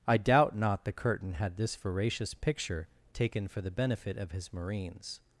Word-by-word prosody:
I 115 0 +7
doubt 130 +5 +7
not 105 -2 +1
the - - -2
curtain 95 0 -1
had 95 -1 -3
this 110 +1 -1
veracious 100 +2 -1
picture 120 - -2 0.3
taken 110 -4 -1
for 105 - -6
the 95 0 -5
benefit 110 -3 -1
of 100 -4 -7
his 90 0 -7
marines. 90 0 -7
100 Hz, 180 wpm, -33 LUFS, 95-115 Hz, 0.3 s, I